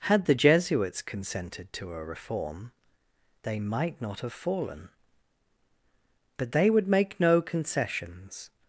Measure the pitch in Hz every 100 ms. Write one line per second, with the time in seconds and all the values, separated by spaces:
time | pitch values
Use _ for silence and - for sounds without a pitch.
0 | - 208 175 131 147 165 175 139 95 -
1 | - 101 95 98 87 - 90 - 92 82
2 | 80 80 - 110 76 80 117 _ _ _
3 | _ _ _ _ - 107 104 113 165 -
4 | 110 98 120 - 175 190 127 78 87 _
5 | _ _ _ _ _ _ _ _ _ _
6 | _ _ _ - 123 147 202 220 190 196
7 | 202 - 175 170 165 165 151 151 113 -
8 | 87 87 98 - - _